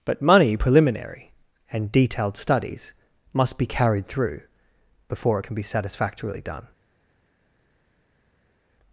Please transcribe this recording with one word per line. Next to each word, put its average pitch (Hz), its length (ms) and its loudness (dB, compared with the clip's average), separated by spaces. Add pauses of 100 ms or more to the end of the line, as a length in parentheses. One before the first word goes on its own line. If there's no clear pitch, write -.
But - 160 -4
money 147 360 6
preliminary 127 760 2 (380)
and 107 200 -4
detailed 117 460 2
studies - 560 -4 (400)
must 131 240 0
be 120 100 -2
carried 110 420 0
through 92 340 -6 (680)
before 110 300 -2
it 98 60 -4
can 107 120 -10
be 104 80 -6
satisfactorily 101 800 -6
done. - 260 -12 (2250)